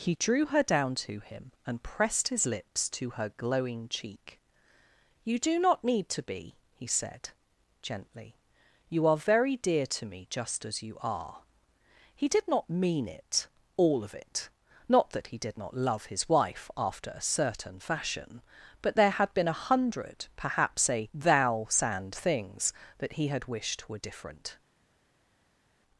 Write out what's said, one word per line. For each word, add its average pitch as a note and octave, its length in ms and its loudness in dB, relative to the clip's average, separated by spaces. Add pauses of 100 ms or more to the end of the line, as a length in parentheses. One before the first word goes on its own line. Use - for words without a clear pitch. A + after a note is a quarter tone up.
He E3+ 140 0
drew C4+ 320 2
her D4 160 4
down C#3 320 2 (100)
to G#2 140 -8
him G#2+ 320 -16 (120)
and A#2+ 200 -4
pressed - 460 0
his A#3+ 180 0
lips - 420 -4
to B2 220 -6
her G#2+ 260 -6
glowing A#2+ 500 -2
cheek. - 520 -10 (840)
"You A3+ 140 -2
do D#4+ 220 2
not F4+ 240 4
need A3+ 260 2
to - 140 -4
be," F2+ 340 -10 (160)
he B2 140 -12
said, - 420 -4 (540)
gently. A2 520 -10 (540)
"You D#3+ 160 2
are D#3 240 4
very B3 280 4
dear D#3+ 280 2
to - 220 -6
me F#2 240 -14
just - 340 -4
as G#2+ 160 -6
you A2 200 -10
are." F2+ 420 -6 (720)
He C#4+ 120 -2
did G#4+ 200 2
not D4 200 0
mean E3 400 0
it, - 380 -4 (320)
all D3+ 260 6
of G2+ 120 -12
it. - 340 -10 (400)
Not B3 220 6
that - 160 -4
he A#2 100 -10
did A2+ 220 -6
not G2+ 180 -10
love B2+ 300 0
his - 240 -6
wife C3 480 2
after G#2 340 -4
a - 100 -12
certain G#2+ 600 -2
fashion; - 600 -6 (400)
but F#3+ 140 0
there G3+ 240 6
had G3+ 140 4
been E3+ 160 4
a - 140 -4
hundred, B3+ 640 0 (100)
perhaps - 520 0
a A2 240 0
thou C3+ 560 4
sand G2 460 0
things, G#2 560 -2 (280)
that - 200 -6
he D3+ 80 2
had C#3 220 -2
wished - 400 -6
were G#2+ 100 -8
different. D2+ 560 -12 (1400)